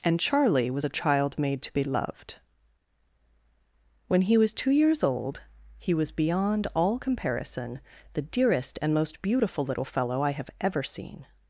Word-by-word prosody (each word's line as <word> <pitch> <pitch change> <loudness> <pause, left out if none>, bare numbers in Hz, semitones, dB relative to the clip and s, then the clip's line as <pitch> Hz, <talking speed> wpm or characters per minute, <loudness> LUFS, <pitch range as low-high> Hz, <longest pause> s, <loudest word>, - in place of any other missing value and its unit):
And 170 -1 +2
Charlie 210 - +3
was 140 +3 -2
a 145 - 0
child 140 -3 +1
made 140 -2 -1
to - - -2
be 140 - +1
loved. 135 - -4 1.7
When 180 - +4
he 225 +4 +4
was 220 -1 +4
two 265 - 0
years 310 +2 +4
old 130 +1 -1 0.4
he 175 - -1
was 155 -1 0
beyond 195 +7 0
all 185 +9 +2
comparison 125 - -4 0.3
the 150 - -2
dearest 195 - 0
and 155 0 +1
most 155 0 -1
beautiful 195 - 0
little 130 -1 -3
fellow 130 0 -2
I 145 0 +2
have 140 -2 -8
ever 185 -7 0
seen. - - -9
155 Hz, 160 wpm, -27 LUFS, 140-210 Hz, 1.7 s, When